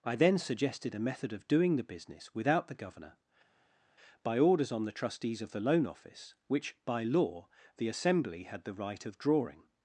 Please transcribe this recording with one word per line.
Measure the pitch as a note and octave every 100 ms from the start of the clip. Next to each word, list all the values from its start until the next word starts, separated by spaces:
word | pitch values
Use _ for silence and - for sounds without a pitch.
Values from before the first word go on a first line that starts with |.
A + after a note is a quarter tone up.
I | A#2+
then | A#2 E3 F#3+
suggested | - A#2+ C#3 - B2
a | G#2+
method | A#2 B2 A#2
of | G#2 -
doing | D3+ F3+
the | D3
business | A2 F2 - D2+ -
without | A2+ A#2 D#3+ -
the |
governor, | C#3+ F#2+ - D2+ _ _ _ _ _ _ _ _ _ - _
by | A2+ A#2
orders | D#3+ F3+ C3
on | A#2 G#2+
the |
trustees | - A#2+ - A#2 A2
of | A2
the | G#2
Loan | A2+ E3+ A2
office, | E2 - - - _ _
which, | C#3+ - - -
by | A#2
law, | A2+ D#3+ A#2+ E2+ - _ - -
the | A2+
Assembly | A2 F3 F3+ A2+ E2+
had | F2+ G2+
the | -
right | F#2+ G2+ G2+ A2+
of | -
drawing. | C#3 D3+ A2+ D2+ _ _